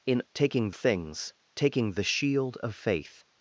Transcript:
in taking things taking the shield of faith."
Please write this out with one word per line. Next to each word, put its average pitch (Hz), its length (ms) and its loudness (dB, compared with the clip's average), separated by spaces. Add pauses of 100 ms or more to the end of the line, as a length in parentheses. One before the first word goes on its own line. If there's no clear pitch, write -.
in 127 160 2 (120)
taking 131 380 2
things 85 600 -2 (220)
taking 127 360 2
the 95 120 -2
shield 139 540 0
of - 180 -6
faith." - 480 -2 (160)